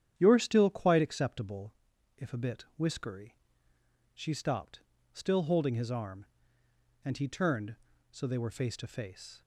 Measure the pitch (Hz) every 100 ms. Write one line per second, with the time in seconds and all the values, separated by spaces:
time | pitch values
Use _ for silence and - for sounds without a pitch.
0 | _ _ 185 240 - 220 202 - 185 165
1 | 156 - 135 - 101 98 104 _ _ _
2 | _ _ - 123 123 110 - - 160 -
3 | 117 95 107 _ _ _ _ _ _ _
4 | _ - - 143 - 117 - - _ _
5 | _ - - 190 156 175 143 117 117 120
6 | 101 98 - _ _ _ _ _ _ _
7 | 139 - 139 - 180 120 104 113 _ _
8 | _ - 135 127 117 - 123 - - -
9 | 101 95 - -